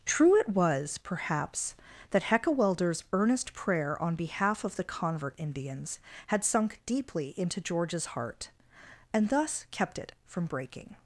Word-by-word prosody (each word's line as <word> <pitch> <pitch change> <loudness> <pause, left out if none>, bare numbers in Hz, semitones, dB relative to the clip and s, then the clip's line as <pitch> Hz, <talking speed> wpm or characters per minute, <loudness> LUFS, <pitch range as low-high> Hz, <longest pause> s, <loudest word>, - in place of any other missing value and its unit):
True 355 +7 +8
it - - +1
was, 150 -8 +2
perhaps, - - -3 0.4
that 200 - +4
Heckewelder's 200 - +3
earnest 240 +7 +3
prayer 155 -7 -1
on 165 +1 0
behalf 195 +6 0
of 205 -2 -4
the 185 - -2
convert 160 -6 -3
Indians 140 -1 -7 0.3
had 210 -1 +1
sunk 220 0 +3
deeply 200 - -3
into 185 +1 -2
George's 170 -1 -2
heart - - -7 0.6
and 215 -1 +4
thus 300 +3 +1
kept - - -2
it - - -12
from 180 -2 -4
breaking. 130 -5 -8
180 Hz, 140 wpm, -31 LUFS, 160-215 Hz, 0.6 s, True